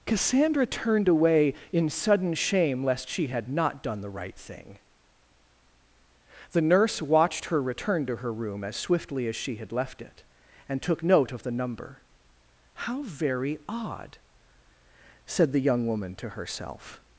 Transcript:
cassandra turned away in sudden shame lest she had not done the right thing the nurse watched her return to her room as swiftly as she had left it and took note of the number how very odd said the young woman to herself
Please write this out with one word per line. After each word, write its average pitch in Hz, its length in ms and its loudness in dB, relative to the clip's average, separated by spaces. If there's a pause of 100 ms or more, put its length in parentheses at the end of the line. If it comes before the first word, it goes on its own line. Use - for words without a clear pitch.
cassandra 277 600 2
turned 214 420 0
away 160 460 6 (180)
in 170 180 2
sudden 185 440 2
shame 151 500 0
lest 131 260 0
she 160 180 -2
had 123 220 -4
not 143 340 -2
done 107 200 -6
the 101 80 -8
right 95 260 -10
thing - 420 -16 (1700)
the 170 100 4
nurse 185 380 4
watched 156 460 2
her 156 160 0
return 131 440 -2
to 120 100 -2
her 120 160 -6
room 104 320 -4
as 104 120 -6
swiftly 139 520 -2
as 113 80 -4
she 123 200 -6
had 104 140 -12
left 123 320 -4
it - 220 -20 (440)
and 135 140 -4
took 165 220 0
note 165 280 4
of 120 100 -10
the 123 100 -6
number 123 500 -8 (720)
how 254 280 -6
very 143 560 -2 (100)
odd 208 500 -10 (1080)
said 147 260 2
the 139 80 2
young 123 260 2
woman 101 300 -2
to 113 140 -10
herself - 720 -12 (180)